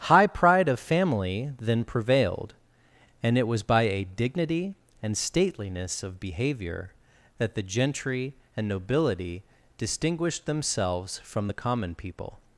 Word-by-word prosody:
High 195 - +10
pride 185 -2 +6
of 130 -3 +2
family 135 - 0
then 115 +1 +1
prevailed; 130 +2 +1 0.7
and 115 +1 +3
it 130 -3 +3
was 115 -2 0
by 115 +1 +4
a 95 -3 0
dignity 165 - -2 0.3
and 105 -1 -2
stateliness 100 - -1
of 95 -2 -10
behavior, 95 - -4 0.5
that - - -1
the - - -3
gentry 130 +5 -1 0.2
and 110 -1 -2
nobility 95 - -1 0.3
distinguished 170 +1 -1
themselves 95 - -1
from 105 -2 -4
the 100 - -3
common 115 -8 -3
people. 85 +3 -12
115 Hz, 130 wpm, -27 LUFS, 95-145 Hz, 0.7 s, High